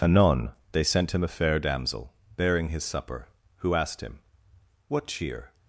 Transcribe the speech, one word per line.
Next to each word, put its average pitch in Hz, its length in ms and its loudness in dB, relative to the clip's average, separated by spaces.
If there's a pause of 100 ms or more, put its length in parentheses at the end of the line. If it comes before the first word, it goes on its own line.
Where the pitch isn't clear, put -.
Anon, 85 500 6 (200)
they 80 120 0
sent 90 300 0
him 90 100 0
a 85 40 -2
fair 78 320 0
damsel, 64 540 -4 (260)
bearing 87 320 0
his 80 140 -6
supper, - 440 -8 (300)
who 87 160 0
asked 80 260 -2
him, 52 200 -12 (680)
"What 147 180 -4
cheer?" 62 460 -8 (160)